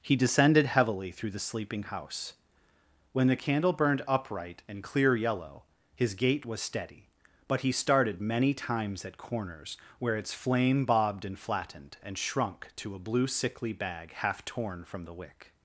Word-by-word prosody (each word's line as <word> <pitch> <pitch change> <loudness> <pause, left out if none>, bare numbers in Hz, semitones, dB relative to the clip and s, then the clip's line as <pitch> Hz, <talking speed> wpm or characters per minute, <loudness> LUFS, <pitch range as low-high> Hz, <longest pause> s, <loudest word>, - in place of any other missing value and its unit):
He 140 - +4
descended 140 +4 +7
heavily 110 -8 +2
through 105 +5 -6
the 105 +1 -8
sleeping 105 -1 -4
house. 100 - -7 0.8
When 130 -1 +4
the 130 - +5
candle 150 +7 +2
burned 145 -3 +3
upright 105 -10 -3
and 100 -2 -11
clear 135 +1 +4
yellow, 105 - -3 0.3
his 120 -5 0
gait 130 +6 +1
was 115 -3 -6
steady; - - -6 0.4
but 135 -1 0
he 130 -1 +2
started 130 -6 +3
many 115 +6 +2
times 110 -8 -4
at 95 - -12
corners 95 -10 -7 0.2
where 115 -3 -1
its 105 - -5
flame 130 +1 +2
bobbed 105 -4 +2
and 95 -1 -8
flattened 70 +1 -6
and 100 -1 -9
shrunk - - -2
to 105 - -8
a 95 - -12
blue, 120 +7 +1
sickly 125 -3 -2
bag 85 -6 -7
half - - -3
torn 95 -7 -6
from 85 0 -11
the 85 - -14
wick. 85 -6 -16
115 Hz, 170 wpm, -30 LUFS, 95-130 Hz, 0.8 s, descended